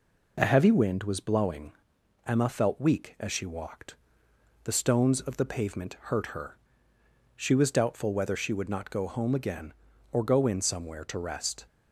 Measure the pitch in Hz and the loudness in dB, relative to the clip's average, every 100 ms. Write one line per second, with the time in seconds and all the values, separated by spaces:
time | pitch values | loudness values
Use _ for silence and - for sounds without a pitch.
0 | _ _ _ - 98 135 190 214 101 95 | _ _ _ -2 4 6 8 6 4 0
1 | 101 92 - 107 98 76 76 _ _ _ | -2 -4 0 2 2 -4 -14 _ _ _
2 | _ _ - 117 120 - 104 - 147 143 | _ _ -2 0 0 2 0 2 0 0
3 | - _ 98 - 92 82 78 - - - | -4 _ -8 -6 -6 -8 -10 -14 -20 -20
4 | _ _ _ _ _ _ - - - 120 | _ _ _ _ _ _ -4 0 4 4
5 | 131 131 - 127 135 - 101 - 92 - | 4 2 -2 -4 -4 -2 -4 -4 -10 -12
6 | - 113 - 82 71 - _ _ _ _ | -4 -4 -4 -10 -12 -16 _ _ _ _
7 | _ _ _ _ - 135 143 131 117 - | _ _ _ _ 2 4 4 2 0 -2
8 | 110 101 98 95 - 101 98 98 - 107 | -4 -2 -2 -2 -2 -4 -2 -6 -4 -6
9 | 92 - 117 135 117 82 78 - _ _ | -4 -2 0 0 -2 -8 -12 -18 _ _
10 | _ 120 110 131 135 95 - 92 82 80 | _ -2 2 2 4 0 -2 -4 -8 -10
11 | 78 98 85 73 - - - _ _ | -8 -6 -6 -6 -8 -8 -16 _ _